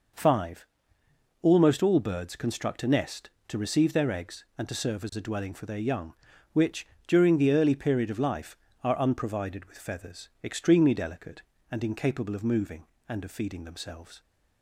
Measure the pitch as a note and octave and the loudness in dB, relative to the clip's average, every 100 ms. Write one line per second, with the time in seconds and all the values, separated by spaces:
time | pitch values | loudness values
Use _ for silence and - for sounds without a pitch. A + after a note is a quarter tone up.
0 | _ - D#3 B2 E2+ E2+ - _ _ _ | _ 0 2 2 -2 -12 -20 _ _ _
1 | _ _ _ _ E3 F3+ D#3 C#3+ F#3+ F3 | _ _ _ _ 4 8 6 4 2 2
2 | G#2 F2+ F2 - A#2+ - A2 - A#2+ C3+ | 0 -6 -8 -6 -6 -4 -6 -4 0 0
3 | - - - _ - G#2+ G#2 D3+ D#3 D#3 | 0 -14 -18 _ -10 -6 -2 0 2 2
4 | C#3+ F2+ F2 - _ - A2+ B2 B2 G#2 | -2 -4 -8 -18 _ -12 -8 -6 -4 -4
5 | A2 G#2+ A2+ G#2 G2 F2+ G#2+ G#2 A2+ A#2+ | -8 -8 -6 -6 -6 -10 -10 -6 -4 -4
6 | E2 - _ - _ D#3 D#3+ - - _ | -8 -16 _ -20 _ 0 0 -2 -16 _
7 | - E3+ F3 D#3+ C#3 D3 D3+ C#3 D3 C3 | 2 4 6 6 4 4 2 2 0 0
8 | A2 G#2+ C#3 E2+ - - _ _ B2 B2+ | 0 -2 -2 -4 -10 -20 _ _ -2 0
9 | C3 A#2+ A2+ G#2 G2 F#2 - - - F#2 | 0 0 -4 -4 -6 -8 -16 -14 -10 -10
10 | F#2 - - _ B2 - - E3+ D3+ G#2 | -12 -18 -20 _ -10 -2 4 6 6 4
11 | E2 F2 - - _ _ _ A#2 A2+ G#2+ | -2 -8 -16 -18 _ _ _ -6 -4 -2
12 | C#3 B2+ G#2 G2+ A2+ A#2 G2 D#2+ - _ | -2 -2 -6 -4 0 0 -2 -8 -18 _
13 | - A2 F#2 - G2+ F#2 E2 F2 - E2 | -10 -8 -8 -8 -8 -8 -12 -14 -14 -14
14 | E2 - _ _ _ _ | -18 -20 _ _ _ _